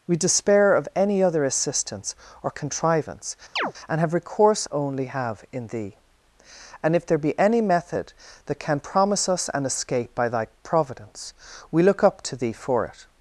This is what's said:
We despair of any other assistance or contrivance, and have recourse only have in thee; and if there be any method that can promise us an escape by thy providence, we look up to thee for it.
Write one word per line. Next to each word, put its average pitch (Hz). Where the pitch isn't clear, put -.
We 175
despair 202
of 143
any 196
other 165
assistance -
or 139
contrivance, 151
and 156
have 165
recourse 208
only 139
have 127
in 120
thee; 107
and 160
if 175
there 165
be 147
any 226
method 175
that -
can 147
promise 196
us 180
an 143
escape 123
by 120
thy 113
providence, 131
we 160
look 190
up 196
to -
thee 120
for 117
it. -